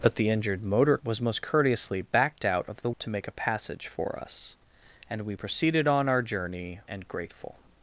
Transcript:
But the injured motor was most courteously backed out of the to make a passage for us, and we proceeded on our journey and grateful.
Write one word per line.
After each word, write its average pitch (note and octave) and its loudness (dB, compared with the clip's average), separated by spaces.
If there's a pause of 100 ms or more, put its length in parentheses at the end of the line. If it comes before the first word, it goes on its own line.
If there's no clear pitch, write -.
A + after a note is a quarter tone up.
But - 6
the A2 2
injured G#2+ 0
motor B2 4
was A#2 -2
most A#2 0
courteously B2 0
backed A#2+ 2
out F2+ 2
of G#2+ -10
the A#2+ 0
to - -8
make G2+ -4
a A2 -8
passage - -4
for - -4
us, - -12 (520)
and G#2+ -6
we G#2 -4
proceeded D#3+ 2
on C#3 4
our B2+ 4
journey F2+ -4
and F#2+ -10
grateful. - -8 (260)